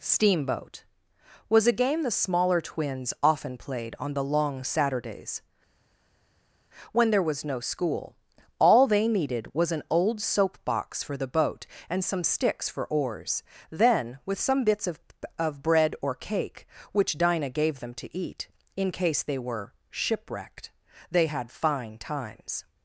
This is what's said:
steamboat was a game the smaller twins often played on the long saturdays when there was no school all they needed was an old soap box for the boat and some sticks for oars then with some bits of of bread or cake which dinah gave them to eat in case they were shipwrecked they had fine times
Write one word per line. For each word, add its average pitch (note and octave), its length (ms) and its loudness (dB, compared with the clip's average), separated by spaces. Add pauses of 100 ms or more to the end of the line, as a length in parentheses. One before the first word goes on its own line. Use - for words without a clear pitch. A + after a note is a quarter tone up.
steamboat D3+ 800 0 (640)
was A3 200 6
a A#3+ 40 6
game B3+ 300 0
the C#4+ 80 -2
smaller F3+ 500 2
twins C3+ 640 -4
often C#3+ 340 2
played A#2+ 440 -6
on C#3+ 160 -6
the C#3 80 -2
long C#3+ 400 -2
saturdays B2 800 -4 (1500)
when A3+ 200 4
there G3+ 100 4
was D#3 240 -2
no C3+ 140 -2
school - 580 -4 (400)
all A3+ 280 8
they G#3+ 220 2
needed C3 460 -2
was E3+ 180 2
an D#3 160 -2
old G3 320 2
soap - 460 0
box - 360 -2
for C#3+ 140 -6
the C3 120 -2
boat C#3+ 380 0 (220)
and F#3 160 -2
some F3+ 200 -2
sticks - 440 -2
for - 200 -4
oars A#2+ 540 -2 (280)
then D#3+ 560 2
with G3 120 -4
some C4 280 0
bits G#3 200 2
of E3 140 -4 (380)
of D3 240 -2
bread D#3+ 400 4
or C#3 120 0
cake - 540 -6 (240)
which G3 240 0
dinah D#3+ 400 0
gave D3+ 240 0
them A#2+ 140 -10
to - 200 -12
eat - 360 -8 (260)
in F#3+ 160 -2
case F3 300 0
they C#3 160 -2
were A#2+ 340 -6 (160)
shipwrecked - 840 -6 (380)
they E3+ 180 2
had C#3 260 -6
fine B2 480 -2
times - 640 -8 (220)